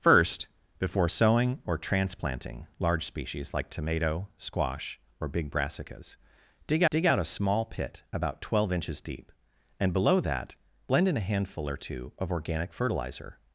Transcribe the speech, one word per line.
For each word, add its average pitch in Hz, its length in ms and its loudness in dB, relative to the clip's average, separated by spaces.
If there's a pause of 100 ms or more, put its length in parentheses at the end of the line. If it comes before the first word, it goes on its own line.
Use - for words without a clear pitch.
First, 104 460 6 (320)
before 90 300 2
sowing 117 600 4
or 85 100 0
transplanting 64 920 -4 (100)
large 85 260 0
species 71 480 -6
like 71 160 -2
tomato, 80 680 0
squash 67 600 -4 (220)
or 78 80 -4
big 76 240 -2
brassicas, - 640 -4 (540)
dig 160 220 2
dig 165 160 2
out 143 120 4
a 85 60 0
small 104 400 2
pit - 380 -8 (100)
about 82 300 -2
twelve 107 280 0
inches 85 300 -2
deep - 320 -10 (480)
and 92 140 2
below 127 260 4
that 71 360 -4 (300)
blend 165 220 4
in 160 80 2
a 98 100 -2
handful 95 440 -2
or 69 80 -4
two 65 400 -8
of 87 120 -2
organic 82 440 -2
fertilizer. 64 680 -4 (140)